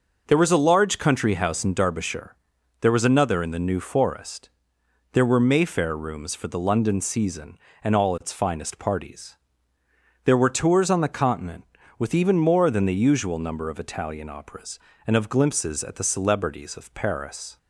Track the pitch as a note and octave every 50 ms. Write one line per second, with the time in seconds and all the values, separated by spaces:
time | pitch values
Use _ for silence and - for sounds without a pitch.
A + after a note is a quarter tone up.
0 | _ _ _ _ _ - D3+ D#3 F3 D#3+ F3+ D3 C#3+ D#3+ E3+ F#3+ G#3 G3 - -
1 | - D#3+ C3+ - - A2 G2 E2+ F#2 E2 E2 - - G2 F2+ - F#2+ F2+ E2 E2
2 | - - - D#2+ D#2 - _ _ _ _ _ _ _ _ _ _ - A2+ A#2 A#2
3 | A2 B2 C3 C#3+ D3 A#2+ G2+ F2 E2+ D#2+ E2 E2+ F2 F2+ F#2 F2+ - - - C3+
4 | C3 F2+ D2 - - - - - - _ _ _ _ _ _ _ _ _ _ _
5 | _ _ - B2+ B2+ A#2+ B2+ B2 A#2+ B2+ C#3 D#3 F3 E3+ - - E2+ D#2+ D#2+ D#2
6 | D#2 D#2+ D#2 D2+ D2+ D#2 - - - E2 - F2 F2 G2 G#2 A2+ A2+ G#2+ G2+ G2
7 | - - - A2+ G#2+ F#2+ D#2+ D#2+ D2 - - _ _ _ _ _ - G#2+ G#2+ G#2
8 | G2+ F#2+ F2+ E2 - - - - - F#2 E2+ D#2 D2 - - _ - A2 G2+ E2+
9 | D2 - - - - - - _ _ _ _ _ _ _ _ _ _ _ _ _
10 | _ _ _ _ _ C3+ C3 B2 B2+ B2+ - - D#3+ E3 F3 F#3 F#3+ F3 F#3+ F3
11 | D#3 C#3+ - - C#3+ B2+ A2+ F2 F2+ F2 E2 E2+ - _ _ _ _ - _ _
12 | A#2+ A2 - E3+ F3+ G3 G3 E3+ D#3 D#3+ E3+ F3+ F3+ D#3+ A2+ G#2 G2 F#2+ F#2 F#2+
13 | A2+ C#3 D3 C3 - F#2 E2+ D#2+ D#2+ D#2+ D#2+ D#2+ D#2+ D#2+ D#2 - D2 - - -
14 | E2 D#2 D#2 D2+ D2+ D#2 C#2+ D2 D2+ - - - - - - - _ _ _ _
15 | _ - A2+ A2+ G#2+ G#2 - B2+ C#3+ D3+ C#3+ - - E2 D2+ C#2+ - - - -
16 | F#2+ - - G2 F#2+ G2+ G#2 G2+ F#2 D#2+ D2 C#2+ C#2+ - - - - - _ -
17 | - G#2+ F2 C#2+ C#2+ C#2+ - - - - - _ _